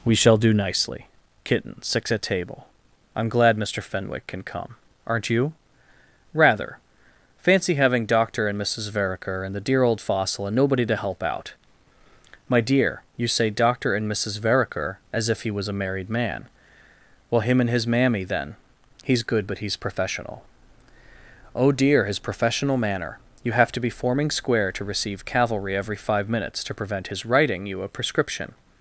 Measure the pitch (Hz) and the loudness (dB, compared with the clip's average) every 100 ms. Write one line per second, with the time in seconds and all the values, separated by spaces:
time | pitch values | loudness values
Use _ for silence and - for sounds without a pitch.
0 | 120 110 117 110 110 107 95 - - - | 2 6 6 8 6 4 2 -2 -4 -6
1 | - _ _ _ - 123 55 - - 120 | -16 _ _ _ -2 -2 -2 -12 -4 -4
2 | - 110 - 95 87 - - _ _ _ | -2 -4 -2 -4 -4 -12 -20 _ _ _
3 | _ - 113 120 117 107 104 - - 98 | _ -4 -2 4 4 4 -2 -6 -6 -8
4 | 95 - - 92 - - - - _ _ | -6 -8 -10 -12 -10 -10 -10 -16 _ _
5 | - 117 - 117 143 - _ _ _ _ | -6 -4 0 0 0 -4 _ _ _ _
6 | _ _ _ 156 151 104 60 - _ _ | _ _ _ 4 4 4 -4 -12 _ _
7 | _ _ _ _ - 190 185 143 135 123 | _ _ _ _ 2 4 2 4 4 4
8 | 107 117 113 - 107 101 104 - 104 104 | 4 2 2 0 -2 -2 -4 -6 -4 -2
9 | 95 92 - 92 95 98 104 131 123 110 | -2 -2 -6 -6 -4 -4 0 4 4 2
10 | - 95 95 - 101 113 139 127 113 107 | 0 0 0 -4 -2 2 4 2 0 0
11 | 101 92 80 52 - - _ _ _ _ | -2 -4 -4 -4 -10 -20 _ _ _ _
12 | _ - _ - _ 123 110 135 98 - | _ -20 _ -20 _ 2 4 2 2 -2
13 | _ - 117 - 110 104 117 123 127 104 | _ -6 -4 0 0 2 2 2 -2 -2
14 | 107 104 110 104 110 131 113 - 78 98 | -2 -4 -6 -2 2 2 2 -4 -6 -8
15 | _ 113 110 110 113 101 101 98 95 95 | _ -4 -2 -2 -2 -4 -4 -4 -4 -4
16 | 95 113 113 58 - _ _ - - _ | -4 -2 -2 -6 -12 _ _ -20 -20 _
17 | _ _ _ 117 104 127 120 120 113 117 | _ _ _ 0 4 2 2 0 2 2
18 | 127 107 95 90 71 - _ _ _ - | 2 0 -2 -4 -6 -14 _ _ _ -12
19 | - 123 - 110 98 101 104 - 101 - | 0 0 2 -2 -2 -6 -6 -6 -6 -4
20 | 95 - - 113 - _ - - _ - | -4 -4 -10 -16 -20 _ -20 -20 _ -20
21 | - - - - - - 135 139 139 143 | -20 -20 -20 -20 -10 2 2 4 4 4
22 | 104 101 - - 117 - 139 131 107 98 | 2 -4 -6 -2 -2 0 -2 0 -2 -2
23 | 78 - - - 120 113 117 127 117 - | -6 -12 -20 -8 -4 2 2 2 -6 -2
24 | 123 131 151 - - 113 98 - 104 98 | -2 0 0 -2 0 0 0 -4 -6 -4
25 | 107 98 - 127 117 107 98 98 98 104 | -4 -6 -2 0 2 0 -2 -4 -4 -6
26 | - 104 104 113 80 - - - 101 98 | -2 -2 0 -4 -4 -8 -10 -8 -4 -6
27 | - 98 113 131 151 90 98 95 101 - | -6 -10 0 2 2 -2 -6 -8 -8 -6
28 | - - - - 71 - _ _ | -4 -2 -2 -6 -10 -12 _ _